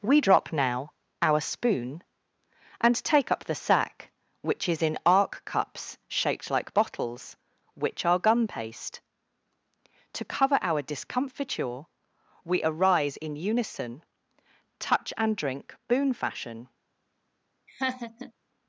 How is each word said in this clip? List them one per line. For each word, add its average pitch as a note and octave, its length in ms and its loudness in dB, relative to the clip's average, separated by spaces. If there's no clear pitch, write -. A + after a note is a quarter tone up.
We C4+ 160 6
drop G3 360 6
now C3 400 0
our D3+ 200 4
spoon D3 640 -2
and A#3 140 4
take - 280 2
up - 140 -2
the D#3 100 -2
sack, - 560 0
which - 260 -2
is E3 160 0
in D#3 200 0
Arc F#3 400 4
cups - 540 -6
shaped - 440 -2
like - 220 -2
bottles, B2 640 -2
which - 320 -4
are F3+ 140 4
gum A3+ 260 2
paste. - 540 -10
To - 100 -8
cover C4+ 380 0
our D#3 220 0
discomfiture, C#3+ 1000 -6
we F3 200 0
arise D#3+ 540 2
in D3+ 180 -6
unison, E3 680 -4
touch - 400 -2
and A3 180 0
drink - 400 -6
boon C4+ 260 2
fashion. A#2 560 -6